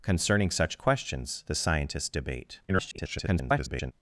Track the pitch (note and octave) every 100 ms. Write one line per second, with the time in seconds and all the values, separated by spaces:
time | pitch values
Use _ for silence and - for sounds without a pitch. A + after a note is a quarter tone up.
0 | - F2 - G#2 F#2+ - D#2+ - - C3+
1 | - C2 B1+ - - D#2 - D#2 C#2+ -
2 | - D#2+ B1+ B1+ - - - F#2 - -
3 | - - - F2+ B1+ C#3+ C#2+ C#2 C2 -